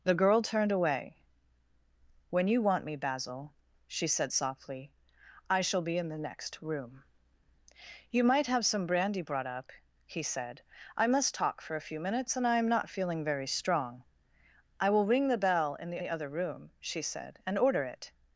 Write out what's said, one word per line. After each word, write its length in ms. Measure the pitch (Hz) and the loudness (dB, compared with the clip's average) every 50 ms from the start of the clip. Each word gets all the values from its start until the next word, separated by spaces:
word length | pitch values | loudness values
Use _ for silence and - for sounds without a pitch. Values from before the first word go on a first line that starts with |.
| _ | _
The 120 | 185 180 | 4 4
girl 260 | 170 190 196 208 233 | 6 6 6 6 6
turned 300 | 220 - - 214 214 208 | 4 2 0 2 2 2
away. 500 | 202 185 175 156 139 127 - - - _ _ _ _ _ _ _ _ _ _ _ _ _ _ _ _ _ - - - - _ _ | 2 4 4 4 2 0 -2 -8 -16 _ _ _ _ _ _ _ _ _ _ _ _ _ _ _ _ _ -20 -20 -20 -20 _ _
"When 160 | - 180 180 | 0 2 4
you 120 | 196 226 247 | 4 4 4
want 260 | 214 202 185 170 - | 4 4 2 2 0
me, 100 | 151 151 | -4 -6
Basil," 580 | 139 139 135 131 131 123 123 127 131 143 147 _ _ _ _ _ _ _ | -4 -2 -4 -2 -4 -6 -8 -8 -10 -12 -14 _ _ _ _ _ _ _
she 220 | _ - - 175 | _ -4 -4 -2
said 260 | 151 - - 151 127 | 0 0 0 -2 -2
softly, 640 | - - 143 131 135 _ - - 135 131 135 - _ _ _ _ _ _ - - - - _ - | -2 -2 -2 -2 -4 _ -10 -10 -10 -10 -10 -16 _ _ _ _ _ _ -20 -20 -20 -20 _ 0
"I 100 | 190 190 | 0 0
shall 220 | 185 - - 185 | 2 2 0 0
be 160 | 165 170 165 | 0 0 -2
in 100 | 175 175 | -2 -2
the 100 | 160 156 | -4 -6
next 440 | 156 151 131 - - - - - - | -6 -6 -8 -8 -10 -12 -12 -12 -10
room." 420 | 160 156 156 143 127 120 131 135 - _ _ _ _ _ _ _ _ _ _ _ _ - _ - - - - - - _ | -6 -4 -4 -4 -6 -8 -16 -20 -20 _ _ _ _ _ _ _ _ _ _ _ _ -20 _ -20 -20 -20 -20 -20 -14 _
"You 140 | - 240 240 | 0 4 4
might 240 | 240 254 285 285 | 6 4 4 2
have 180 | - 254 247 220 | 2 0 0 0
some 200 | - - 208 180 | 0 0 -2 0
brandy 340 | 165 180 175 185 208 208 190 | 0 2 2 2 0 -2 -4
brought 260 | 160 - 147 135 127 | -4 -2 -4 -4 -2
up," 280 | 131 123 127 131 - - - _ _ _ _ _ | -4 -8 -8 -10 -12 -20 -20 _ _ _ _ _
he 160 | _ - 170 | _ -8 -6
said. 400 | 147 - - 135 123 120 120 - _ _ - - - - - | -6 -4 -4 -6 -6 -8 -10 -16 _ _ -20 -20 -20 -10 -2
"I 120 | - 220 | 0 2
must 260 | 240 254 277 269 - - | 4 4 2 2 0 0
talk 260 | - 180 147 - - | 0 0 0 0 -4
for 160 | - - 160 | -8 -6 -6
a 80 | 156 - | -6 -6
few 160 | - 156 156 | -6 -8 -4
minutes, 380 | 165 190 214 254 254 - - | -4 -2 -2 -2 -2 -4 -2
and 100 | 254 247 | 0 0
I 80 | 240 233 | 2 2
am 140 | 233 233 226 | 2 2 2
not 180 | 233 220 - | 2 0 0
feeling 380 | - - 196 190 175 165 160 151 | -2 -4 -2 -2 -2 -2 -2 0
very 220 | 151 147 139 135 | 0 -2 -2 -2
strong." 580 | 135 - - - 196 175 151 131 123 123 123 - _ _ _ _ _ _ _ _ - _ - _ _ _ _ | -4 -6 -4 0 0 2 2 0 -4 -8 -14 -20 _ _ _ _ _ _ _ _ -20 _ -20 _ _ _ _
"I 100 | 190 196 | 2 4
will 160 | 208 214 208 | 4 4 4
ring 220 | 196 240 269 277 | 4 4 4 4
the 160 | 269 247 202 196 | 2 2 2 2
bell 320 | 190 180 170 156 147 143 | 2 4 4 2 0 -2
in 140 | - - 170 | -6 -8 -8
the 100 | 175 165 | -6 -6
the 100 | 180 | -4
other 220 | 131 165 156 156 139 | -4 -4 -4 -4 -4
room," 420 | 143 165 185 165 135 - 147 - _ _ | -2 -2 -2 -2 -4 -8 -12 -18 _ _
she 240 | - - - 165 | -10 -8 -6 -6
said, 380 | 143 - - 143 127 131 143 - _ | -6 -6 -8 -8 -10 -12 -14 -10 _
"and 140 | 190 196 202 | -4 2 4
order 240 | 240 269 226 160 | 4 4 4 2
it." 300 | 135 127 - _ - - _ _ _ _ _ | -2 -2 -8 _ -16 -20 _ _ _ _ _